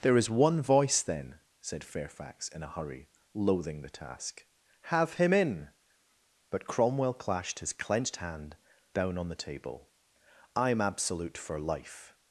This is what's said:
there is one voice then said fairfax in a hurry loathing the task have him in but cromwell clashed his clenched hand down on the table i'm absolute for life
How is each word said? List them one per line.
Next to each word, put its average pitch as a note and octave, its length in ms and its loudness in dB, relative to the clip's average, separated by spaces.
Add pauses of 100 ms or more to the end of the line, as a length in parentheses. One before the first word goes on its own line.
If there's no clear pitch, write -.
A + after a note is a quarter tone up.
there B2+ 160 6
is A2+ 120 4
one D3 340 4
voice C3+ 400 4
then C#2+ 360 -6 (200)
said - 240 -8
fairfax - 640 -10
in D#2+ 160 -10
a D2 80 -10
hurry C#2+ 360 -8 (280)
loathing F2 480 0
the C#2 60 -12
task - 560 -14 (380)
have E3 300 0
him F3 180 4
in C3+ 380 2 (800)
but - 180 -4
cromwell B2+ 460 2
clashed F2+ 460 -4
his - 140 -6
clenched - 440 -2
hand D#2 380 -8 (380)
down F#2 240 0
on F2 120 -4
the E2 140 -8
table C#2 480 -10 (640)
i'm A#2+ 260 4
absolute F#2 560 -2
for D#2 220 -6
life D2+ 560 -6 (160)